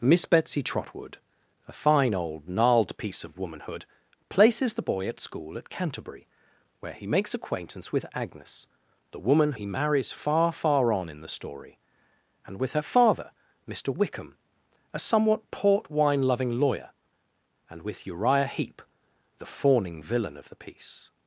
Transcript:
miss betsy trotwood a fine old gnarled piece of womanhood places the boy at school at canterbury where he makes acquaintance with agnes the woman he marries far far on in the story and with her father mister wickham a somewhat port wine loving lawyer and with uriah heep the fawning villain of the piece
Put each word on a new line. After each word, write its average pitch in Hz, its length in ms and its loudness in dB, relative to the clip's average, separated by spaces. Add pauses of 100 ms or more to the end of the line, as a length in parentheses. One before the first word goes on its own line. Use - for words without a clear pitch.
miss 151 220 6
betsy 160 380 2
trotwood - 560 -6 (480)
a - 40 -16
fine 139 440 4
old 80 340 -4
gnarled 113 480 4
piece - 260 -6
of 80 140 -14
womanhood 85 480 -8 (440)
places 226 440 4
the - 80 -4
boy 98 260 -2
at 117 120 -6
school 82 400 -8
at - 100 -16
canterbury - 580 -8 (520)
where 82 140 -8
he - 120 -10
makes 160 300 0
acquaintance 92 560 -6
with 139 240 -2
agnes 90 500 -10 (460)
the 76 80 -12
woman 147 360 2
he 101 100 -10
marries 135 480 -2
far 165 400 0
far 139 400 2
on 92 160 -2
in 76 100 -12
the 80 80 -12
story 73 520 -10 (680)
and 101 140 -8
with 127 100 -2
her 151 120 0
father - 480 4 (360)
mister 107 240 -4
wickham 123 460 -4 (560)
a 156 60 -6
somewhat 214 520 2
port 202 400 2
wine 147 320 4
loving 127 380 2
lawyer 101 300 0 (800)
and 82 120 -12
with 98 260 -8
uriah 120 400 0
heep - 340 -6 (580)
the - 120 -14
fawning 95 500 2
villain 85 360 -4
of 73 120 -18
the - 60 -16
piece - 540 -16 (180)